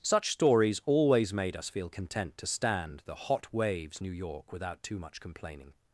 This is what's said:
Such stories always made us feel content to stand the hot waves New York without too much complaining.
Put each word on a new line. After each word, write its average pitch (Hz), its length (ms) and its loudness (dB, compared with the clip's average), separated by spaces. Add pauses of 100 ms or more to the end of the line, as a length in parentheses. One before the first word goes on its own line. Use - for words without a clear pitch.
Such - 280 2
stories 110 540 6
always 139 460 6
made 98 240 -2
us 82 140 -10
feel 92 180 -6
content 98 500 -6
to 98 100 -8
stand 90 580 -2
the 76 100 -8
hot - 380 -2
waves 98 480 -2
New 95 120 -6
York 85 400 -8
without 90 300 -8
too 104 160 -8
much 82 220 -12
complaining. 76 540 -14 (200)